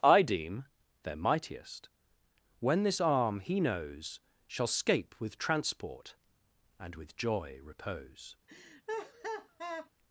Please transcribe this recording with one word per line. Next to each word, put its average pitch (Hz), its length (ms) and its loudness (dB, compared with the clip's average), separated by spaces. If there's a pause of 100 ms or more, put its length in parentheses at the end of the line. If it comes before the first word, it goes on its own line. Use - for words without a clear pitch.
I 175 200 10
deem, 92 420 -2 (380)
their 76 120 -6
mightiest, 82 720 -2 (680)
when 147 220 2
this 208 180 0
arm 127 400 4
he 175 220 -2
knows, 80 580 -2 (280)
Shall - 180 -2
'scape - 540 0
with 107 180 -6
transport, - 800 -4 (640)
and 90 160 -8
with 78 240 -14
joy 85 420 -2
repose." 73 760 -12 (1800)